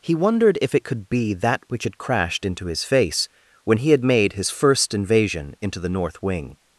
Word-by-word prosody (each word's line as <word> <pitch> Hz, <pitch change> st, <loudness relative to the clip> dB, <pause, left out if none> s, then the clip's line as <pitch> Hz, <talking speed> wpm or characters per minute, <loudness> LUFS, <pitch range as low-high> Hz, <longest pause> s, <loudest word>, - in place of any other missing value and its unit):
He 165 Hz, -, 0 dB
wondered 215 Hz, +4 st, +4 dB
if 135 Hz, -, -1 dB
it -, -, +2 dB
could 110 Hz, -8 st, -8 dB
be 115 Hz, -4 st, -1 dB
that 90 Hz, -, 0 dB
which -, -, -6 dB
had -, -, -6 dB
crashed 85 Hz, +3 st, -2 dB
into 90 Hz, -1 st, -6 dB
his 80 Hz, -3 st, -3 dB
face -, -, +2 dB, 0.4 s
when 110 Hz, +1 st, +4 dB
he 145 Hz, +7 st, 0 dB
had 145 Hz, -4 st, +6 dB
made 120 Hz, -6 st, +3 dB
his 100 Hz, 0 st, -2 dB
first 135 Hz, -6 st, +3 dB
invasion 100 Hz, -8 st, 0 dB
into 95 Hz, -2 st, -6 dB
the 90 Hz, 0 st, -5 dB
north 90 Hz, -3 st, -5 dB
wing. 90 Hz, -6 st, -5 dB
105 Hz, 210 wpm, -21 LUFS, 90-130 Hz, 0.4 s, had